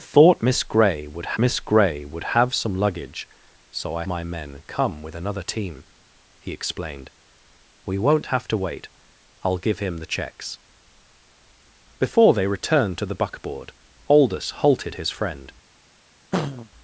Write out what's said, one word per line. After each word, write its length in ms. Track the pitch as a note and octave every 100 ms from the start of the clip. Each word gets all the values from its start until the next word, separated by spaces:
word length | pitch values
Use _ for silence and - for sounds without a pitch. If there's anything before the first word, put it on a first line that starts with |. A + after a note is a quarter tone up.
"Thought 400 | - C#3+ E3 F3
Miss 220 | A#2+ B2
Gray 440 | - G#2+ G#2+ D#2 D2+
would 300 | E2 E2+ -
Miss 220 | A#2+ -
Gray 440 | - G#2+ F#2+ D2
would 300 | C#2+ D#2+ -
have 180 | A#2+ B2
some 220 | - A2
luggage, 540 | F#2 G2+ E2+ C2+ - - _ - _ _
so 240 | - E2
I 80 | E2
my 180 | F2 F2
men 400 | E2+ E2+ D2 C#2+ -
come 340 | - B2+ D2+
with 140 | D#2
another 280 | E2 F#2 G2
team," 440 | - A2+ G2 C#2 - _ _ _ _ _
he 140 | -
explained. 580 | D2+ - - E2 C#2 C2 _ _ _ _ _ _ _ -
"We 120 | G2
won't 280 | A#2+ D#3 -
have 200 | B2+ -
to 100 | G#2+
wait. 300 | F#2 C#2+ - _ _ _ _ _
I'll 140 | F#2+ F2+
give 200 | A2 G#2
him 220 | G2 E2+
the 120 | D#2+
checks." 460 | - D2+ - - - _ _ _ _ _ _ _ _ _ _ _ _ _ _
Before 340 | B2+ - A3
they 140 | G#2+ G2
returned 500 | G2+ - D#3 G#2 F2
to 80 | F#2+
the 80 |
buckboard, 580 | G2 G#2 - - C2+ C2 _ _ _ -
Aldous 400 | D3 B2+ E2+ -
halted 460 | - D3 C3 E2+ -
his 160 | E2
friend. 400 | - G2 C#2+ C2+ - _ _ _ _ _ _ _ F3+ D3 C3 A2+ -